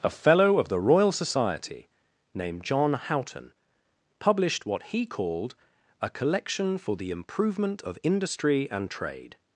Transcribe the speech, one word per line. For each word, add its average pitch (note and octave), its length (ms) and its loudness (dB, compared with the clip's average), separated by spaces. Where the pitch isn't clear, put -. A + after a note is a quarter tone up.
A D3+ 60 2
fellow F#3+ 480 6
of C#3 100 0
the F#2+ 120 0
Royal F3 320 6
Society, G2 760 -4
named F2 300 -6
John C#3+ 300 2
Houghton, - 580 -6
published G3 480 2
what G2+ 180 -2
he A#3 220 -4
called F2+ 480 -4
a G#2 80 -2
Collection F#3+ 720 -2
for G#2 160 -4
the F2+ 160 -8
Improvement G3+ 720 -2
of F#2 200 -8
Industry D3+ 680 0
and G2 180 -4
Trade. C2 460 -10